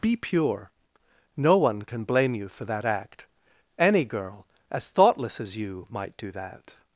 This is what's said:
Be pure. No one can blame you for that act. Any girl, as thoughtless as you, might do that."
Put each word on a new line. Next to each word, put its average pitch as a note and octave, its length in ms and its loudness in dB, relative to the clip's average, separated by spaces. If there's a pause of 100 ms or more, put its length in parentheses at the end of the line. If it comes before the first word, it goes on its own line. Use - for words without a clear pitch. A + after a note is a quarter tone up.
Be A3+ 140 2
pure. D3 560 -2 (680)
No D#3 200 6
one A2 260 2
can A#2 200 -8
blame B2+ 320 2
you G2+ 140 -8
for - 160 -14
that A2 200 -4
act. G#2 400 -4 (520)
Any F#3 260 4
girl, G2+ 420 -8 (260)
as - 160 -6
thoughtless F#3 520 4
as G2+ 160 -8
you, G2 340 -8
might G2 280 -10
do G2+ 140 -10
that." F#2+ 440 -14 (200)